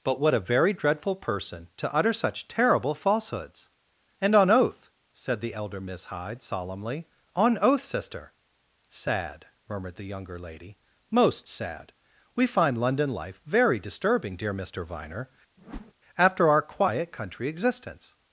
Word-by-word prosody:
But 130 0 -1
what 155 +1 +4
a - - +4
very 120 - +3
dreadful 150 +1 0
person 90 - -5
to - - -4
utter 190 +10 +3
such - - -3
terrible 230 - +3
falsehoods!" 210 +8 -2 0.5
"And 200 +1 +2
on 200 -3 +8
oath!" 250 +5 +4 0.2
said 125 -4 -4
the 115 0 -5
elder 105 -2 -7
Miss 95 -1 -9
Hyde, 100 +8 -9
solemnly. 105 - -6 0.3
"On 225 +5 +4
oath, 275 0 +4
sister!" - - -6 0.6
"Sad!" - - -4 0.2
murmured 95 -3 -9
the 100 -2 -11
younger 95 -3 -10
lady. 85 +3 -15 0.3
"Most 240 +2 +3
sad! - - -5 0.4
We 250 +1 +4
find 170 - +2
London 135 +4 +1
life 95 -6 -8
very 235 +9 +4
disturbing, 200 - -1
dear 105 +3 -4
Mister 95 -1 -6
Viner, 85 +10 -10 0.8
after 185 -1 +6
our 150 0 +6
quiet 170 +1 -1
country 110 - -7
existence." 245 +11 -3
130 Hz, 145 wpm, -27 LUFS, -, 0.8 s, on